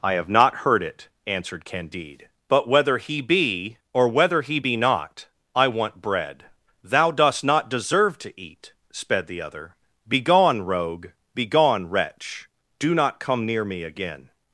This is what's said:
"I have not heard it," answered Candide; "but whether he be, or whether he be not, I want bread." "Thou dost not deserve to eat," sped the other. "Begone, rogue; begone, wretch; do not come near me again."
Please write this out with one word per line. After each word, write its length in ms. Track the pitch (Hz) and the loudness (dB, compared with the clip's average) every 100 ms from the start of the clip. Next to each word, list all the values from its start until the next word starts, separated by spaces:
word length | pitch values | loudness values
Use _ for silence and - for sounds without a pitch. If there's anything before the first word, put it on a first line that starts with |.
"I 100 | 98 | 0
have 160 | 92 85 | -2 2
not 260 | 110 127 - | 4 4 2
heard 160 | 143 110 | 0 0
it," 280 | 82 - - _ - | -2 -12 -20 _ -8
answered 360 | 95 90 85 | -8 -8 -14
Candide; 640 | - 92 82 90 78 69 - _ _ | -12 -12 -10 -12 -14 -18 -20 _ _
"but 180 | 135 120 | 0 4
whether 300 | 139 143 127 | 2 4 -2
he 240 | - 151 | -4 -10
be, 560 | 120 185 139 92 101 117 _ | -2 0 0 -4 -10 -14 _
or 140 | 127 123 | 0 2
whether 340 | 120 180 170 | 4 2 0
he 180 | 131 151 | -4 -4
be 200 | 131 117 | -2 0
not, 500 | 123 101 73 - - _ _ | 2 0 -4 -16 -20 _ _
I 140 | 123 135 | 0 2
want 320 | 113 107 92 | 0 -4 -4
bread." 460 | 104 95 73 67 - _ _ _ | -4 -4 -4 -12 -20 _ _ _
"Thou 300 | 92 135 165 | -2 2 2
dost 320 | 156 147 - | 4 2 2
not 260 | 135 147 117 | 0 0 0
deserve 480 | 127 104 180 208 160 | -6 0 2 2 -2
to 200 | - - | -16 -16
eat," 320 | 87 76 - _ _ | -20 -20 -20 _ _
sped 360 | - - 101 85 | -16 -2 -2 -2
the 140 | 87 | -10
other. 340 | 76 76 82 _ _ _ - | -10 -12 -18 _ _ _ -2
"Begone, 540 | 131 123 180 180 117 | -2 4 6 6 2
rogue; 460 | 92 90 85 85 87 _ _ | -2 -2 -2 -6 -14 _ _
begone, 560 | - 113 151 151 107 85 | -8 0 4 4 2 -2
wretch; 580 | 95 76 - - - - _ _ _ | -2 -2 -6 -16 -16 -18 _ _ _
do 160 | 147 | 0
not 260 | 165 139 - | 2 0 -2
come 260 | - 127 113 | -4 -2 -2
near 200 | 113 104 | -4 -4
me 180 | 90 | -6
again." 460 | 82 76 90 71 65 _ _ | -10 -8 -10 -10 -18 _ _